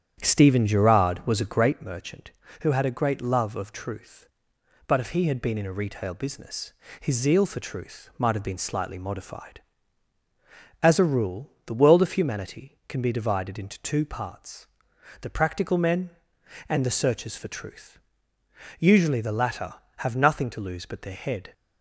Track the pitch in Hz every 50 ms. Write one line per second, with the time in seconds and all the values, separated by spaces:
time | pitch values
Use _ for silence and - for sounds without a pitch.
0 | _ _ _ - - - - - 147 143 127 123 113 101 107 101 101 113 113 104
1 | 92 90 90 - - 120 113 104 101 98 - 117 113 127 151 - - 107 90 87
2 | - - - - _ - _ _ _ - - - - 156 135 131 135 135 123 -
3 | 151 143 139 - 120 123 127 127 113 101 107 - 101 - - - - 127 107 104
4 | - - - - - _ _ _ _ _ _ _ _ _ _ _ _ - 151 131
5 | 117 - - 175 180 160 139 123 - 123 110 107 101 95 92 101 104 101 - -
6 | - 92 87 - 139 139 - - - - - - - - _ _ _ - - -
7 | - - 135 117 127 143 160 190 202 180 - - - - - 95 - - - -
8 | - - _ - 123 117 110 107 101 101 95 90 - - - 98 90 - 90 92
9 | 92 95 101 95 - - - - - - - - _ _ _ _ _ _ _ _
10 | _ _ _ _ _ _ _ _ _ _ - - - - _ _ - 165 156 -
11 | 185 160 139 123 110 92 90 104 139 - _ _ _ - 117 113 139 147 165 175
12 | 185 175 - 196 175 139 110 104 95 - - - 131 139 _ _ _ - - 131
13 | 120 123 113 120 107 113 101 95 95 101 95 110 98 98 - - - - 147 151
14 | 151 147 - - 107 90 - - _ - - - - _ _ _ _ _ _ _
15 | _ - - - - 117 - - 156 160 - - 185 - 185 175 170 165 170 180
16 | 185 175 - _ _ _ _ _ _ _ - - - - 160 139 131 123 - -
17 | - 131 113 - - 113 - - - 107 - - - - - - - - _ _
18 | _ _ _ _ _ _ _ _ _ _ _ - - - - - 160 175 208 202
19 | 170 156 135 117 107 113 107 110 123 120 - - 95 87 - - _ _ _ -
20 | - 127 113 131 139 151 151 - 143 117 - 113 101 92 90 87 - _ - -
21 | - 98 92 - - 147 123 95 90 - _ _ _ _ _ _